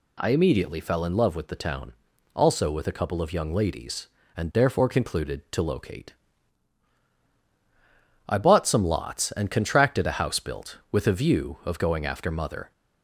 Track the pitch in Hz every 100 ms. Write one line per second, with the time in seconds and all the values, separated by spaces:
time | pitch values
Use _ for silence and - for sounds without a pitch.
0 | _ - 104 147 185 107 85 80 - 85
1 | 85 92 113 82 - 80 82 67 57 -
2 | _ _ _ - 156 - 82 78 78 -
3 | 82 85 82 87 78 87 104 - 60 -
4 | - _ _ - 82 117 131 - 127 -
5 | - 85 71 71 _ - 80 65 - -
6 | - _ _ _ _ _ _ _ _ _
7 | _ _ _ _ _ _ _ _ _ _
8 | _ _ - 101 131 196 - 123 87 78
9 | - - - - 104 117 107 143 139 -
10 | 90 - 76 - 65 50 - - _ 101
11 | 110 92 156 98 65 71 - - 82 80
12 | 71 69 87 80 78 - - _ _ _